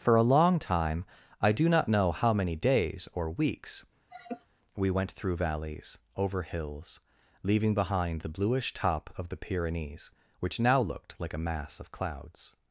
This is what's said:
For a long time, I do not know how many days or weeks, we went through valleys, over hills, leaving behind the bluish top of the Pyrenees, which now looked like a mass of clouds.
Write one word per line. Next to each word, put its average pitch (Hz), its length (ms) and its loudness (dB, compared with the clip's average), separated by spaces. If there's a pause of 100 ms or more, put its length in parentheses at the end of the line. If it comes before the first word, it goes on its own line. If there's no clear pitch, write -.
For 117 140 6
a 113 80 6
long 160 340 6
time, 82 480 0 (380)
I 107 80 6
do 151 180 4
not 165 180 4
know 101 240 4
how 113 220 2
many 90 220 0
days 85 580 0
or 82 160 -2
weeks, - 560 -4 (880)
we 98 160 2
went 95 200 0
through 92 260 -2
valleys, 78 600 -4 (200)
over 95 260 -2
hills, 76 560 -8 (460)
leaving 107 300 2
behind 87 480 0
the 82 100 -6
bluish 107 420 -2
top 82 460 -2
of 87 100 -6
the - 80 -8
Pyrenees, 82 760 -4 (300)
which - 180 -2
now 127 220 4
looked - 380 -6
like 82 160 -4
a 80 180 -4
mass 78 260 -6
of - 120 -12
clouds. 73 640 -8 (160)